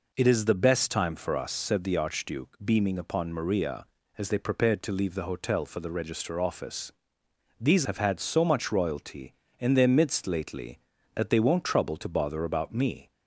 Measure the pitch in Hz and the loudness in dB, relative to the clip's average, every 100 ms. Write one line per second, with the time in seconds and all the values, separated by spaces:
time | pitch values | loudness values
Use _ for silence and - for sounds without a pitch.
0 | _ - 123 117 107 95 127 127 - 110 | _ 2 4 6 4 4 4 4 0 0
1 | 87 78 - 71 64 - - 104 92 87 | 0 -2 -4 -4 -4 -8 -2 -2 0 0
2 | 78 - - 69 64 _ 101 110 101 92 | -2 -6 -6 -8 -10 _ 0 2 2 -2
3 | 87 95 85 82 82 101 76 57 - _ | -4 -4 -2 -4 0 0 0 -4 -14 _
4 | _ - 101 104 - - 117 101 - 95 | _ -10 -4 -2 -2 0 2 2 -2 -2
5 | 98 92 87 90 - 98 73 87 82 87 | -2 -4 -6 -6 -2 -2 -2 -8 -6 -6
6 | 80 80 - 85 90 - 64 - - _ | -6 -8 -6 -2 -4 -4 -10 -10 -12 _
7 | _ _ _ _ _ _ 120 185 135 92 | _ _ _ _ _ _ 2 4 2 0
8 | 104 92 - 160 175 139 - 104 85 73 | 0 0 0 2 2 0 0 0 0 -2
9 | - 73 65 _ _ _ 123 131 127 131 | -8 -14 -14 _ _ _ 2 6 6 6
10 | 160 - - 82 76 69 60 62 _ _ | 4 0 -2 -2 -2 -8 -10 -14 _ _
11 | _ - 107 113 117 180 - - 82 78 | _ -4 2 4 4 2 2 0 0 -4
12 | - 82 73 78 82 80 80 117 131 64 | -2 -2 -2 -2 -2 -2 -2 -2 -2 -4
13 | - _ | -16 _